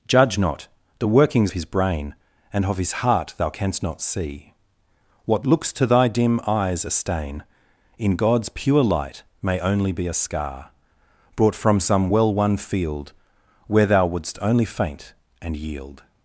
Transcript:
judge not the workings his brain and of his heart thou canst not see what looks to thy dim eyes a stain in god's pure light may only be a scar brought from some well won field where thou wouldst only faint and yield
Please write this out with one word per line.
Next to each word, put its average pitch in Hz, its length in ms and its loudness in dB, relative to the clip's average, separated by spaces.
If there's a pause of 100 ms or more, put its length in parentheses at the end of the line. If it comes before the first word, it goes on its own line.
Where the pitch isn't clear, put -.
judge 120 300 4
not 85 300 -2 (320)
the 107 80 -2
workings 113 440 4
his 82 140 -6
brain 85 500 -2 (360)
and 101 140 0
of 98 120 -2
his 92 140 -4 (120)
heart 107 340 -2
thou 80 120 -2
canst 98 340 -4
not 85 180 -6
see 76 520 -8 (720)
what 110 200 0
looks 156 280 2
to - 120 2
thy 123 220 4
dim 117 400 2
eyes 95 380 -2
a 82 60 -6
stain 76 520 -6 (540)
in 101 180 0
god's 110 340 0
pure 139 340 2
light 78 400 -2 (180)
may 92 180 -2
only 98 320 0
be 87 160 -4
a 82 60 -4
scar 71 580 -6 (640)
brought 110 200 4
from 104 240 2
some 95 300 0
well 110 240 2
won 104 240 0
field 78 560 -4 (540)
where 107 180 4
thou 98 200 4
wouldst 85 360 -6
only 113 240 2
faint - 480 -6 (280)
and 80 160 -6
yield 71 460 -10 (200)